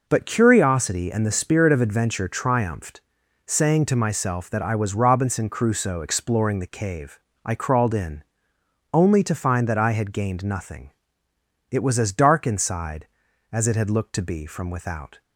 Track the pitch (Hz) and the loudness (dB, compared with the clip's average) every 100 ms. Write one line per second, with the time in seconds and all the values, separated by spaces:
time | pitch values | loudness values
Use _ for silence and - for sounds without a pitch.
0 | _ 190 - - 240 247 139 131 - 90 | _ -2 0 6 8 8 6 2 0 -4
1 | 87 101 107 - - 160 165 139 117 107 | -4 -2 -2 -2 0 4 6 4 2 0
2 | 117 - 92 - 131 123 95 76 - - | -2 -2 -6 -4 -2 0 -2 -8 -16 -20
3 | _ _ _ _ - - 151 156 151 123 | _ _ _ _ -8 0 2 2 2 0
4 | 110 104 98 90 - 107 90 110 104 101 | 0 -2 -4 -6 -6 -6 -2 -2 -2 2
5 | 123 127 131 - 110 - 117 104 101 87 | 4 4 2 -2 -6 -2 -2 -2 -4 -6
6 | 76 - - 113 107 101 92 - 104 85 | -4 -6 0 0 0 -2 -6 -8 -8 -8
7 | 71 - _ _ - 113 - 127 120 107 | -12 -18 _ _ -8 -6 0 2 2 0
8 | 85 73 _ _ _ _ _ _ _ 156 | -4 -10 _ _ _ _ _ _ _ 2
9 | 185 208 180 160 135 123 117 107 110 110 | 4 4 2 -2 0 2 2 2 2 0
10 | 101 101 101 90 101 98 - 71 65 _ | -4 -4 -4 -4 -4 -6 -8 -18 -18 _
11 | _ _ _ _ _ _ _ 120 123 120 | _ _ _ _ _ _ _ -4 -2 0
12 | 107 95 143 160 131 104 - 87 82 78 | -2 2 4 4 0 -4 -4 -6 -8 -10
13 | - _ _ _ _ 113 117 110 101 107 | -14 _ _ _ _ -4 -2 0 0 -2
14 | - - 90 82 76 - 90 87 - 80 | -2 -8 -6 -8 -10 -8 -8 -8 -8 -10
15 | 67 - _ | -12 -20 _